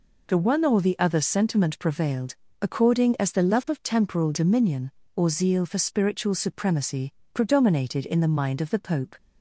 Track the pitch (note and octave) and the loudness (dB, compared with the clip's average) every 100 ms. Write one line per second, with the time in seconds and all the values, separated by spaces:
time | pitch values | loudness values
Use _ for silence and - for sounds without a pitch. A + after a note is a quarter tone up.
0 | _ _ - F3 F#3 D4+ D#4+ A3 F3+ F#3 | _ _ -2 0 2 2 2 2 2 0
1 | F3+ D#3+ - G3 A3 G#3+ E3+ - E3 D3 | 0 0 0 0 0 2 0 0 -4 -2
2 | D#3 C3 B2+ - - - G3 - A#3 B3 | -2 -2 -6 -12 -20 -8 -8 2 2 4
3 | B3 A#3 G3 G3 F3+ A3+ - D4+ - A3+ | 2 2 0 2 2 2 -2 -8 -2 0
4 | G3+ E3+ D#3 D3+ E3 A#3+ A3 C3+ C3 - | 0 0 0 0 2 2 2 -2 -6 -12
5 | - - F3 D#3 F#3 F#3 F3+ G3 - - | -10 -2 -2 0 0 0 -2 -4 -4 -2
6 | G3+ G3+ G#3 F#3+ G3 - G3+ D#3 C3 C3+ | -2 -2 -4 -2 -4 -4 -2 0 -2 -6
7 | C3+ _ - - A3 C#4 A#3+ D#3 B2+ C#3 | -8 _ -10 -4 0 2 4 2 0 -4
8 | C3+ E3 D#3+ D3+ C3+ C3+ D#3 G#3+ - D#3 | -2 0 2 0 -2 -4 -4 -4 -2 -4
9 | C3 - _ _ | -4 -12 _ _